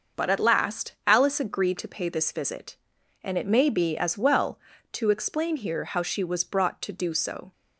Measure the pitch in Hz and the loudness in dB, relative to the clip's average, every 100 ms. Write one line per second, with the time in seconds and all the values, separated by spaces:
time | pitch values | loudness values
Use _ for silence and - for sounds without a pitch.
0 | _ - - 196 214 214 - - - _ | _ -4 0 2 4 4 0 -6 -12 _
1 | - 220 277 285 226 190 185 180 - - | 4 6 6 2 -4 0 0 0 -8 -6
2 | 175 165 156 - 143 - - - _ _ | -4 -2 -2 -4 -6 -6 -12 -20 _ _
3 | _ _ - 185 190 226 302 208 170 156 | _ _ -4 -2 2 4 4 2 0 0
4 | 180 - 262 240 95 - _ - _ - | -2 0 2 2 0 -4 _ -20 _ -2
5 | 220 208 - 294 330 311 202 160 180 175 | 0 0 -2 -4 -2 -2 -2 -4 -2 -4
6 | 175 - 175 175 - 190 185 - - 180 | -2 -4 -2 -2 -2 0 0 -2 -10 -4
7 | 175 160 - - 190 _ _ | -2 -2 -4 -6 -12 _ _